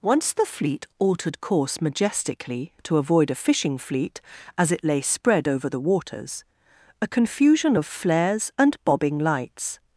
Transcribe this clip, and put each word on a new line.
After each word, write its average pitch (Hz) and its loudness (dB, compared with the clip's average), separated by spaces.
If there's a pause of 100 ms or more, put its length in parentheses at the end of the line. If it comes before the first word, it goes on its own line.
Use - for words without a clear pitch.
Once 269 0
the 440 2
Fleet - -4 (100)
altered 190 -2
course 147 0
majestically 151 -4
to - 0
avoid 151 4
a 127 -2
fishing 151 0
fleet - -6 (380)
as 170 2
it - -2
lay 151 2
spread 170 0
over 135 -2
the 127 -4
waters, - -4 (600)
a 220 -2
confusion 277 4
of 156 2
flares 180 0
and 277 4
bobbing 147 0
lights. 147 -4 (160)